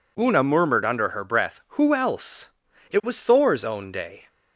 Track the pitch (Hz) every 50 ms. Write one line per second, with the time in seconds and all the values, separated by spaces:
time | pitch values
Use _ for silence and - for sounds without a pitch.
0 | _ _ _ 190 226 254 208 143 131 139 147 165 175 151 123 110 101 110 123 117
1 | 107 - - 104 98 95 113 117 98 85 - - _ _ - - 294 294 294 262
2 | 262 226 113 - - - - - - - _ _ _ _ _ _ _ _ - 202
3 | - 233 233 - - - 240 269 294 247 160 117 117 113 110 101 98 95 92 95
4 | 85 85 95 - - _ _ _ _ _ _